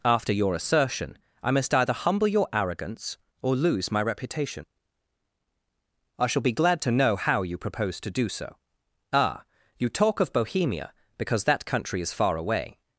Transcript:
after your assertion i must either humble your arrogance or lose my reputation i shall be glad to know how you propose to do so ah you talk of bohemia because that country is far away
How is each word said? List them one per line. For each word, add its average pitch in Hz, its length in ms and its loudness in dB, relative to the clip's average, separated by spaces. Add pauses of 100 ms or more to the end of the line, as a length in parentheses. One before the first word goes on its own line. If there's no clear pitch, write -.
after 117 300 2
your 98 220 2
assertion 127 600 0 (260)
i 123 80 0
must 135 220 2
either 127 200 2
humble 196 340 2
your 208 240 2
arrogance 98 680 -4 (240)
or 131 140 2
lose 131 360 0
my 104 100 2
reputation 110 640 -4 (1500)
i 123 80 2
shall 123 160 0
be 117 180 0
glad 170 220 4
to 127 100 2
know 120 240 4
how 110 280 0
you 87 140 -4
propose 101 440 -4
to 104 100 -6
do 120 160 0
so - 300 -8 (560)
ah 131 320 0 (340)
you 120 120 0
talk 214 320 2
of 170 100 0
bohemia 117 600 -2 (240)
because 113 260 -2
that - 220 0
country - 340 -4
is 85 140 -6
far 92 240 2
away 87 400 -4 (200)